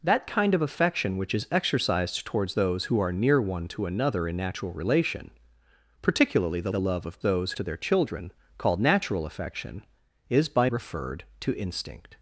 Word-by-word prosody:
That - - +3
kind 205 -3 +3
of 180 - +1
affection 150 - +1
which 95 +2 -2
is 105 - -2
exercised 85 0 +1
towards 100 -4 -2
those 95 -3 +1
who 115 -4 +1
are 90 -2 0
near 130 +9 +4
one 95 -4 -4
to 105 +2 -4
another 90 -2 -1
in 85 - -4
natural 95 0 -4
relation, 95 - 0 0.7
particularly 85 -1 +3
the 95 - -3
the 95 +1 -1
love 90 -3 -1
of 85 - -12
those 95 -3 +1
to - - -4
their - - -6
children, - - 0 0.3
called 85 - +1
natural 185 - +3
affection, - - -8 0.5
is 145 +6 +4
by 125 -4 +3
referred 120 -3 -4 0.2
to - - -1
instinct. 90 -4 -7
95 Hz, 170 wpm, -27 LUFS, 90-125 Hz, 0.7 s, near